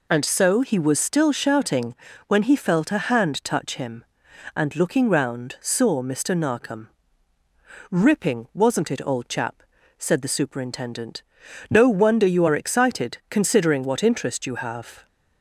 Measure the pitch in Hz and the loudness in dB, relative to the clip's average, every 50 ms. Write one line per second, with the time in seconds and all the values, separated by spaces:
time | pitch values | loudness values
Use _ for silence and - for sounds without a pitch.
0 | _ _ 175 156 143 - - - 196 180 190 233 269 - 226 185 147 151 147 143 | _ _ 0 0 0 -2 0 2 4 4 4 2 0 0 0 2 2 2 2 2
1 | - - - 285 311 311 262 - - 285 285 285 - - - 127 120 117 120 _ | 0 -2 0 2 2 2 0 0 0 2 2 2 0 0 -2 -2 -4 -6 -12 _
2 | - - - - _ _ 202 208 208 233 285 - - - 170 160 156 - 202 208 | -20 -20 -20 -20 _ _ 0 2 4 4 2 2 2 0 0 0 0 -2 -4 -4
3 | - - 247 233 202 156 135 - _ - 170 - - - - - 131 117 113 117 | -2 0 2 2 2 0 -2 -6 _ -4 -6 -6 -6 -8 -10 -8 -8 -10 -10 -14
4 | _ _ _ _ _ _ - - - - _ - 156 143 139 151 180 175 - 269 | _ _ _ _ _ _ -20 -20 -20 -10 _ -4 -4 -2 0 -2 -2 0 2 0
5 | 254 233 180 151 135 120 120 120 123 131 - _ - - - - 262 220 165 131 | 2 4 2 2 2 0 -4 -8 -12 -14 -16 _ -8 -6 0 0 2 2 2 0
6 | 127 127 131 - - - 190 170 160 139 120 117 - - 117 110 107 _ _ _ | -2 -6 -6 -6 -4 -2 -2 0 0 -2 -4 -6 -8 -12 -14 -14 -14 _ _ _
7 | _ _ _ _ _ _ _ _ _ _ _ _ _ _ - - - - 190 175 | _ _ _ _ _ _ _ _ _ _ _ _ _ _ -20 -20 -12 -2 0 4
8 | 196 294 311 - - 160 123 117 113 _ _ 170 214 240 - 202 156 - 143 - | 4 4 4 4 0 -4 -4 -4 -8 _ _ 2 2 2 4 0 -2 -2 -4 -6
9 | 143 139 135 123 120 _ - 156 123 - _ _ _ _ _ _ _ _ _ _ | -2 -4 -4 -4 -4 _ -4 -4 -4 -4 _ _ _ _ _ _ _ _ _ _
10 | - - 180 131 131 131 - - 147 - - 139 127 123 117 - 127 120 117 120 | -2 -2 -2 0 0 -6 -4 -4 -4 -4 -4 -8 -8 -8 -8 -10 -10 -10 -8 -10
11 | 117 113 - - _ _ _ _ - - - - - - - 214 240 262 214 180 | -12 -12 -14 -18 _ _ _ _ -20 -20 -20 -20 -8 2 4 6 6 6 6 4
12 | 214 214 226 226 208 185 175 175 170 160 147 - - - - 247 247 254 240 - | 4 4 4 4 2 2 4 2 2 2 2 0 -2 -2 0 2 2 2 0 -4
13 | 127 117 - - _ _ - 214 190 - - 220 165 160 147 135 131 135 135 - | -6 -6 -8 -14 _ _ -2 0 0 4 2 2 4 4 0 0 0 -4 -4 0
14 | 202 226 240 - - 127 - - - 139 123 - - 117 117 120 113 - - - | 0 0 0 0 -4 -6 -6 -6 -8 -8 -8 -8 -8 -8 -8 -10 -12 -16 -20 -20
15 | - _ _ _ _ _ _ _ | -20 _ _ _ _ _ _ _